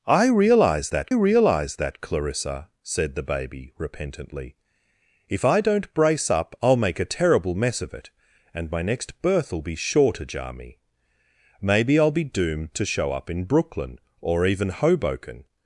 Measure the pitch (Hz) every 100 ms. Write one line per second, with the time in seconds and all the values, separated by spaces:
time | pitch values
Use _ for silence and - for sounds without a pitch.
0 | - 156 254 226 208 233 120 76 - 71
1 | 69 254 202 226 208 80 73 - 71 -
2 | - 80 73 67 73 69 73 _ - -
3 | 78 69 69 69 65 64 65 _ 78 -
4 | 73 - 69 71 65 _ _ _ _ _
5 | _ _ _ 101 123 185 214 208 - -
6 | 156 156 - 82 85 - 123 127 101 85
7 | 90 - 175 123 90 87 123 - - -
8 | - _ _ _ _ 82 80 85 90 117
9 | - - 175 190 139 85 73 80 - 151
10 | 135 - 69 67 64 64 62 - _ _
11 | _ _ _ _ _ _ 98 104 117 151
12 | 156 156 147 - 85 78 80 - 104 -
13 | 71 67 - 87 90 147 - - 65 62
14 | _ _ 85 85 92 98 98 - 151 180
15 | 85 65 - 60 - _